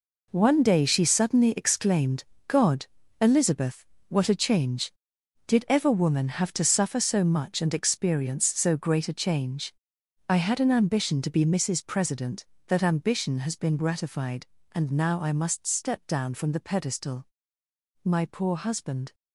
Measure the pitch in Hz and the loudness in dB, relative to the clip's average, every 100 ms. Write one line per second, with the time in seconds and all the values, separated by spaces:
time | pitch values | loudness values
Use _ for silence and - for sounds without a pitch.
0 | _ _ _ 175 226 311 226 170 143 - | _ _ _ 2 4 4 4 4 4 2
1 | 165 - 226 247 233 - - - 202 175 | 2 2 2 4 2 2 -4 0 0 2
2 | 135 131 - - - 277 208 135 - - | 0 -2 -8 -20 0 2 4 2 -6 -20
3 | - _ 226 277 277 143 131 - - - | -20 _ 4 4 2 0 -4 -6 -20 -20
4 | _ 196 190 196 - 202 127 123 - _ | _ 0 2 0 2 2 0 -4 -8 _
5 | _ _ _ _ - 233 - 285 294 202 | _ _ _ _ 0 0 2 2 2 2
6 | 175 139 135 - 180 - 160 - 196 247 | 2 2 -2 -2 -4 0 0 2 0 0
7 | - 214 175 165 135 - 160 156 - - | 0 2 2 2 -2 -4 -2 0 -2 -2
8 | 185 151 131 131 - - 180 151 165 160 | 0 0 -2 -2 -2 0 0 0 0 0
9 | 156 156 190 156 131 139 - _ _ _ | -2 -4 -2 -2 -4 -6 -10 _ _ _
10 | _ _ - 180 175 247 262 247 190 214 | _ _ 0 0 0 0 2 4 2 0
11 | - 143 147 156 156 175 - 175 - 196 | -2 -2 0 0 2 0 0 -4 -2 -2
12 | 175 135 127 190 - - _ 180 180 156 | -2 -4 -6 -8 -16 -20 _ 0 2 0
13 | 214 240 - 131 139 - 160 147 160 170 | 0 -2 -2 -2 -4 -4 -2 0 -2 -2
14 | 160 - 127 127 - - _ 175 147 139 | -6 -6 -6 -8 -12 -20 _ -4 -2 0
15 | 165 170 156 147 165 - - - - 240 | 0 0 -2 -2 -2 -4 -4 -6 -4 -6
16 | - 147 127 127 151 147 - 196 135 - | -4 -4 -4 -4 -4 -4 -4 -4 -4 -8
17 | 143 127 - _ _ _ _ _ _ _ | -8 -10 -12 _ _ _ _ _ _ _
18 | 180 170 170 - 190 170 208 226 - 135 | -2 0 -2 -4 -4 -2 -4 -6 -6 -8
19 | 131 _ _ | -8 _ _